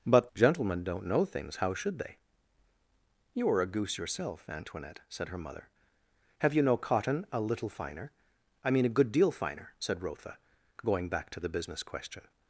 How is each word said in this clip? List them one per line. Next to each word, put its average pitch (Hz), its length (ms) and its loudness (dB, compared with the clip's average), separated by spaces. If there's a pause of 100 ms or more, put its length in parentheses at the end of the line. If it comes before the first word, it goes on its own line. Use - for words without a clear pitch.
But 120 300 6
gentlemen 104 480 4
don't 92 240 -4
know 143 180 4
things 73 320 -8
how 95 160 0
should 196 260 -4
they?" - 180 -8 (1160)
"You 240 160 0
are 104 120 4
a 90 60 2
goose 98 300 -2
yourself, 90 520 -6
Antoinette," 78 500 -10 (100)
said - 200 -6
her 90 80 -8
mother. 73 320 -10 (720)
"Have 147 140 2
you 151 100 6
no 127 140 6
cotton 131 540 0
a 120 100 -2
little 110 280 -2
finer? 80 420 -8 (520)
I 131 80 0
mean 131 140 4
a 123 40 2
good 120 220 4
deal 160 200 4
finer?" - 480 -8
said 90 240 -4
Rotha, - 340 -8 (400)
going 92 320 0
back 85 220 -4
to - 80 -10
the 85 100 -4
business 82 340 -6
question. - 400 -10 (260)